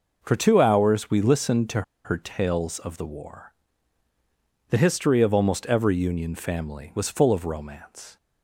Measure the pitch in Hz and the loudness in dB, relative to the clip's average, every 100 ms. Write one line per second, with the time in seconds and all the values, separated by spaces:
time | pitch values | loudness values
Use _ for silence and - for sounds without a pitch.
0 | _ _ - 120 - 214 123 104 104 107 | _ _ -4 0 4 4 6 4 4 2
1 | - 104 107 143 - 117 113 110 92 _ | 0 0 2 0 0 -2 -2 -6 -8 _
2 | - 87 - - 92 87 82 - 87 82 | -8 -8 -6 -4 -2 -2 -4 -8 -12 -10
3 | 80 73 - - - _ _ _ _ _ | -12 -12 -16 -18 -20 _ _ _ _ _
4 | _ _ _ _ _ _ _ 113 170 - | _ _ _ _ _ _ _ 2 2 2
5 | 151 123 113 101 98 90 - 120 113 90 | 2 4 4 4 2 0 -2 0 2 2
6 | 90 87 82 82 - 85 78 73 71 - | 0 -2 -6 -6 -6 -6 -6 -12 -10 -8
7 | - - 139 95 82 78 73 73 - - | -8 0 2 2 -4 -8 -10 -18 -20 -20
8 | - - _ _ | -20 -20 _ _